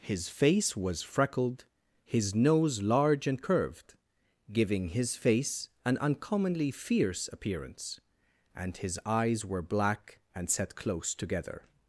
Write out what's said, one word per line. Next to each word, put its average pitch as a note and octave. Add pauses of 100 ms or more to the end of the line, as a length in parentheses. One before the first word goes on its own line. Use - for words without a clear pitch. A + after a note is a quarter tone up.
His F2+
face E3+
was F#2
freckled, B2+ (400)
his G2+
nose D3
large C#3
and C3
curved, G#2 (580)
giving G2
his A#2+
face - (160)
an C3
uncommonly D#3+
fierce C3+
appearance, - (540)
and F2+
his F#2
eyes A2+
were F#2
black G#2 (160)
and F2+
set -
close -
together. - (260)